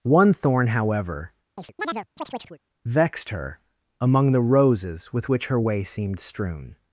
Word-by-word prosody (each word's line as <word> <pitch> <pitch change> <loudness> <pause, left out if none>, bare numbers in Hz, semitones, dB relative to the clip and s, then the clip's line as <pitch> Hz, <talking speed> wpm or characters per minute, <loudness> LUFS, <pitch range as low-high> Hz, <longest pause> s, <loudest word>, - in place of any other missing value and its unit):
One 185 +10 +7
thorn, 130 -6 +1
however, 105 -8 -2 1.5
vexed 155 +8 0
her, - - -9 0.4
among 135 +2 +4
the 130 - +4
roses 120 -9 +2
with 120 +2 -4
which 130 -2 0
her 125 -3 +1
way 110 -3 -1
seemed 95 -1 -5
strewn. 80 - -8
120 Hz, 120 wpm, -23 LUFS, 95-130 Hz, 1.5 s, One